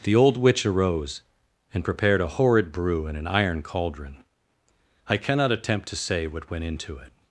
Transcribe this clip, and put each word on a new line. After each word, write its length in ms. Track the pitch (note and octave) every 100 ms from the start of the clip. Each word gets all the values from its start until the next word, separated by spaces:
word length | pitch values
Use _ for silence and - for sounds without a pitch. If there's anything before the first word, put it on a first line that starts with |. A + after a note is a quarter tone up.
The 120 | -
old 220 | A2 C3+ B2
witch 280 | B2+ B2
arose 560 | G#2+ F#2+ F#2 E2 C#2+ - _ _ _ _ _
and 120 | F#2+
prepared 360 | F2 F2 G#2 G2
a 60 | F2
horrid 440 | - C3 A2+ E2+
brew 360 | D2+ F2 E2 D#2
in 80 |
an 120 | D2+ E2
iron 340 | G2 G2 D#2+
cauldron. 640 | D#2 F2+ F2 D2 C#2 C#2 _ _ _ _ _ _ _ _ -
I 100 | G#2
cannot 340 | - C#3 C3+
attempt 360 | A2 - G#2 -
to 60 |
say 320 | - - F2+ D#2+
what 220 | D#2 -
went 140 | E2+
into 340 | E2 D#2 - D2+
it. 140 | - _ _